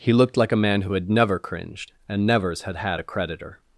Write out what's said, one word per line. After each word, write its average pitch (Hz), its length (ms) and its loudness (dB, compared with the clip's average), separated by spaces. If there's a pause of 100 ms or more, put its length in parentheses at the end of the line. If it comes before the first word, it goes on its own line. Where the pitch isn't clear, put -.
He 120 100 4
looked 123 220 4
like 113 160 2
a 117 40 2
man 104 260 2
who 95 120 -4
had 92 180 -2
never 107 260 4
cringed 85 540 -10 (180)
and 101 160 0
nevers 95 380 0
had 92 140 -8
had 87 240 -4
a 82 40 -10
creditor. 82 560 -8 (180)